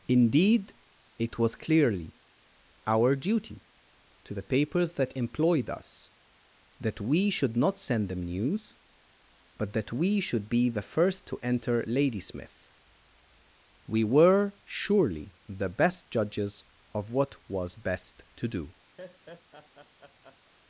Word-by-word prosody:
Indeed, 150 - +5 0.4
it 115 -1 -4
was 115 -1 +2
clearly 120 - +2 0.7
our 115 +5 +4
duty 210 +10 -2 0.6
to - - -10
the 100 -1 -7
papers 150 - +1
that 135 -5 -2
employed 140 +4 +1
us - - -7 0.7
that 110 0 -4
we 155 - +2
should 135 - 0
not 170 +12 +2
send 115 - 0
them 90 -1 -5
news, 120 - -2 0.8
but 105 -1 -4
that 110 0 -3
we 185 - +2
should 115 - -2
be 120 +1 +3
the 110 -3 -3
first 180 - +1
to - - -7
enter 120 -1 0
Ladysmith. 120 -5 -3 1.1
We 110 +1 +1
were 180 - +6
surely 95 - 0 0.2
the 95 -2 -4
best 175 - +1
judges 105 -2 -2 0.3
of 105 +2 -6
what 140 +1 0
was 90 -1 -4
best 90 -4 -6
to 120 - -4
do. 90 -5 -8
120 Hz, 120 wpm, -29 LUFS, 105-160 Hz, 1.1 s, were